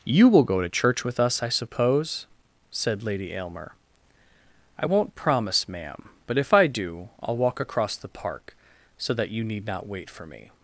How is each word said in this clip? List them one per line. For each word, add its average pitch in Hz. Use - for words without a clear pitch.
"You 170
will 196
go 95
to 90
church -
with 123
us, 123
I 120
suppose?" 127
said 107
Lady 98
Aylmer. 87
"I -
won't 196
promise, 120
ma'am; 85
but 120
if 139
I 196
do, 92
I'll 120
walk 123
across 113
the -
park, -
so -
that 107
you 110
need 107
not 98
wait 95
for -
me." 60